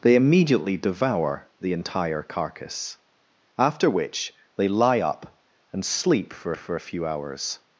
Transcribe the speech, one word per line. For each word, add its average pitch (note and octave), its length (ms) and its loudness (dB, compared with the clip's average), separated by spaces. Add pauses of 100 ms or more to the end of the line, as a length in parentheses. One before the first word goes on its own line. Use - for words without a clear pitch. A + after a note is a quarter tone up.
They A#2+ 140 8
immediately C3 600 4
devour F2 720 -2 (100)
the F#2 140 -4
entire E2 500 -4
carcass, - 760 -10 (600)
after D3+ 340 2
which - 420 -4 (240)
they G2+ 120 0
lie A#2 320 2
up - 420 -6 (300)
and F#2+ 120 -4
sleep - 480 0
for - 240 -6
for F2 200 -6
a D#2+ 40 -4
few E2+ 280 -6
hours. C#2+ 540 -8 (180)